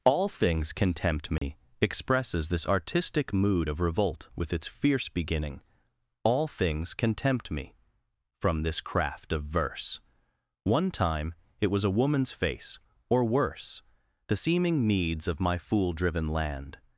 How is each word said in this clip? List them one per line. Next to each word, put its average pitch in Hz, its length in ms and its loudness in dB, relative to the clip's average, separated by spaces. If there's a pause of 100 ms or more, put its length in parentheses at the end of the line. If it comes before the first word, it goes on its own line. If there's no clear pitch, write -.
All 151 260 4
Things 80 440 0
can 90 220 2
Tempt 78 340 -2
Me 71 280 -4 (220)
expresses 123 720 0
this 87 160 -2
artistic 139 680 -2
mood 95 380 2
of 76 140 -4
revolt 87 560 0
with 87 160 -4
its 85 160 -4
fierce - 400 0
beginning: 76 540 -4 (600)
All 135 260 2
things 80 440 -2
can 113 220 0
tempt 131 360 -2
me - 260 -6 (640)
from 82 240 0
this 80 200 -2
craft - 500 -4
of 76 120 -2
verse; 76 580 -4 (640)
One 151 260 2
time 80 440 -2 (280)
it 107 60 2
was 98 180 2
a 95 100 2
woman's 135 380 2
face, - 440 -4 (300)
or 123 160 4
worse, - 580 -2 (460)
The 104 80 2
seeming 165 540 2
needs 85 400 2
of 82 120 -2
my 87 200 2
fool 92 340 2
driven 82 340 0
land. 76 520 -4 (180)